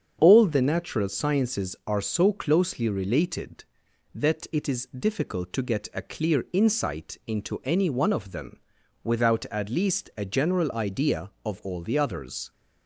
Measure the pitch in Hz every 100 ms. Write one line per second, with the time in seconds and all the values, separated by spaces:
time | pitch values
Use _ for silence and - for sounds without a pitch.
0 | _ _ 165 220 202 143 131 170 - 117
1 | 98 - 147 143 127 - 92 - - 104
2 | - - 190 208 - 160 175 - 117 98
3 | 95 127 175 - 71 - - _ _ _
4 | _ - 147 156 - 156 143 127 - 127
5 | 214 214 - 92 90 - 123 107 - 98
6 | - - 160 143 - 185 220 - 82 76
7 | - - - 107 - 107 127 180 185 123
8 | 175 160 98 87 64 - _ _ _ _
9 | - 117 117 113 - 107 104 131 202 -
10 | - - 98 131 160 185 156 113 104 98
11 | 147 87 90 _ 110 92 98 90 90 139
12 | 135 85 65 - - _ _ _